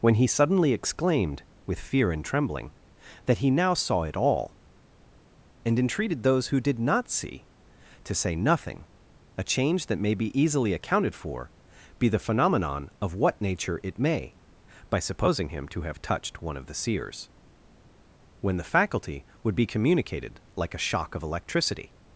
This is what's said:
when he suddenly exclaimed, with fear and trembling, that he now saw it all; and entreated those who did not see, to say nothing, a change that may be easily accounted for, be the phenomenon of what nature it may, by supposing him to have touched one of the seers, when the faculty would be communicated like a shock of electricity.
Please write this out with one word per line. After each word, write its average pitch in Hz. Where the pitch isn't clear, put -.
when 117
he 123
suddenly 151
exclaimed, 107
with 92
fear 123
and 78
trembling, 80
that 120
he 131
now 180
saw 95
it 78
all; 98
and 113
entreated 127
those 131
who 139
did 127
not 160
see, -
to -
say 87
nothing, 110
a 98
change 156
that 95
may 104
be 110
easily 139
accounted 180
for, 64
be 120
the 104
phenomenon 107
of 90
what 117
nature 90
it 95
may, 127
by 92
supposing 98
him 71
to -
have 78
touched -
one 76
of 67
the 76
seers, -
when 92
the -
faculty 104
would 104
be 117
communicated 107
like -
a -
shock 85
of 90
electricity. 82